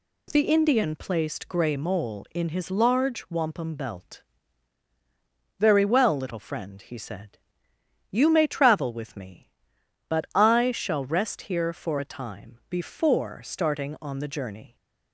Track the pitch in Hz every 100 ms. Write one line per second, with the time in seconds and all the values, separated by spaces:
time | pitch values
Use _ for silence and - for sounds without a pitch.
0 | _ _ - 294 285 320 311 247 160 156
1 | - 175 156 - - 175 160 139 160 190
2 | 120 104 - 175 170 175 - 190 240 254
3 | 262 240 - 165 160 165 160 147 131 90
4 | _ - _ _ _ _ _ _ _ _
5 | _ _ _ _ _ _ 214 202 202 247
6 | 240 143 131 110 - 131 101 98 - 117
7 | - 101 104 _ _ _ _ _ _ _
8 | _ 196 311 311 311 - 262 196 131 113
9 | 110 - 95 92 _ _ _ _ _ _
10 | _ 160 - 185 220 233 247 - - 151
11 | 135 165 214 - - 175 165 165 - 147
12 | 143 - 123 98 113 117 _ 175 - -
13 | 320 196 107 - 117 - 160 147 139 151
14 | 151 139 147 151 120 101 - _ _ _
15 | _